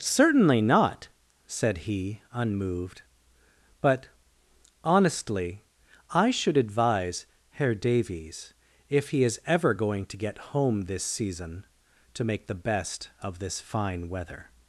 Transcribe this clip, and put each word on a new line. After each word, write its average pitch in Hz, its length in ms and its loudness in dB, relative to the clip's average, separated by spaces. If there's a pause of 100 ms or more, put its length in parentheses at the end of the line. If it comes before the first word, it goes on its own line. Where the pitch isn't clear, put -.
"Certainly 247 580 6
not," 117 480 2 (360)
said 107 340 -2
he, 101 420 -6 (100)
unmoved; 98 720 -4 (800)
"but, 131 260 2 (760)
honestly, 113 800 0 (460)
I 208 220 2
should 180 260 2
advise 107 680 0 (240)
Herr 127 240 -2
Davies, 98 760 -2 (360)
if 139 200 0
he 135 140 2
is 117 220 0
ever 165 280 2
going 101 340 -2
to - 100 -12
get 101 220 -6
home 127 440 0
this 92 220 -6
season, 87 640 -6 (480)
to 120 100 -4
make 110 220 -2
the 110 80 -6
best 95 560 -4 (120)
of 92 180 -8
this 95 200 -6
fine 92 480 -4
weather." 87 420 -10 (180)